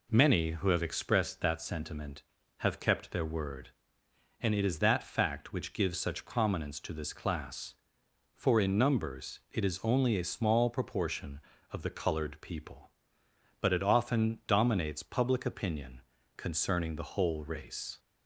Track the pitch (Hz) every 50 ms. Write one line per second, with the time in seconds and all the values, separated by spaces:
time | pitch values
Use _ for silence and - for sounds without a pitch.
0 | _ - 110 113 143 151 113 85 82 80 80 78 90 98 87 82 82 80 - -
1 | - - 113 95 87 - - _ - 85 82 - - - 90 82 78 - 87 78
2 | 76 73 71 - _ _ _ _ _ _ _ _ - 101 92 - - 107 98 -
3 | - - - 92 82 78 78 80 76 71 69 65 64 - _ _ _ _ _ _
4 | _ _ _ _ _ _ _ _ - 113 107 104 98 98 80 78 104 107 120 131
5 | - - - - 98 80 71 71 - - - 92 87 - - - 101 92 87 -
6 | - 107 95 - - - - 120 113 104 98 85 76 73 73 - - - 85 76
7 | 76 - - - - 104 87 78 69 67 - - - - - _ _ _ _ _
8 | _ _ _ _ _ _ _ _ - 139 120 110 98 95 95 104 123 143 143 101
9 | - 71 65 67 - - - - _ _ - 113 98 98 90 - - 113 123 135
10 | 131 123 110 92 87 - - - 113 107 110 117 120 120 - - 117 - - 98
11 | 85 78 - - - 73 69 71 _ - - _ _ _ - - 80 90 - -
12 | - 95 80 80 78 73 71 - - - 87 78 - - 71 71 - - _ _
13 | _ _ _ _ _ _ _ _ _ _ _ _ - 95 90 87 95 98 110 120
14 | 110 - 120 113 110 110 113 - _ - 107 101 117 123 113 92 80 76 73 -
15 | - _ - 131 120 123 131 123 - 123 - - - 92 80 73 71 67 64 62
16 | _ _ _ _ _ _ _ - - 90 80 - - - 92 87 82 80 80 76
17 | - - - 101 92 85 80 78 76 71 80 73 65 - - - - - - -
18 | _ _ _ _ _